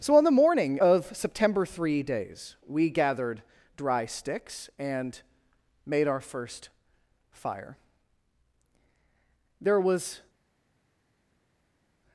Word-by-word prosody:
So 295 - +4
on 295 - +10
the 335 - +5
morning 270 - +5
of 180 +2 +4
September 210 -2 +1
three 160 -5 -2
days, 95 - -7
we 160 +4 +1
gathered 125 -6 -1 0.3
dry 125 -5 -1
sticks 115 - -8
and 130 -3 -6 0.6
made 150 0 +1
our 135 -1 0
first 125 -3 -11 0.6
fire. - - -10 1.8
There 200 0 +4
was 185 -2 -1
150 Hz, 95 wpm, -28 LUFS, 135-190 Hz, 1.8 s, on